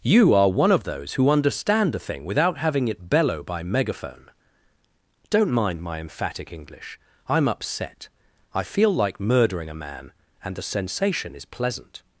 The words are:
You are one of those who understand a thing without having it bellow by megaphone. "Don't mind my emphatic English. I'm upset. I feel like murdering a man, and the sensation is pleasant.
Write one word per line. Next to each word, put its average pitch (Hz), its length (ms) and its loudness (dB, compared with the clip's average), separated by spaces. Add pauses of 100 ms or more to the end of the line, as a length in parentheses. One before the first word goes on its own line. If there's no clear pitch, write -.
You 170 300 6
are 98 160 6
one 143 220 4
of 170 120 2
those 71 300 -8
who 131 160 4
understand 147 640 2
a 101 60 -4
thing 71 260 -8
without 143 320 0
having 143 300 0
it 95 200 -6
bellow 131 360 2
by 85 180 -6
megaphone. 92 680 -4 (1000)
"Don't 208 220 2
mind 98 300 0
my 82 180 -6
emphatic 82 520 -8
English. - 480 -16 (300)
I'm 143 180 2
upset. - 640 -6 (440)
I 95 100 0
feel 208 300 2
like 104 260 0
murdering 101 500 2
a 78 60 -10
man, 71 360 -10 (320)
and 95 120 -6
the - 80 -8
sensation 95 720 -4
is 71 100 -14
pleasant. - 560 -6 (180)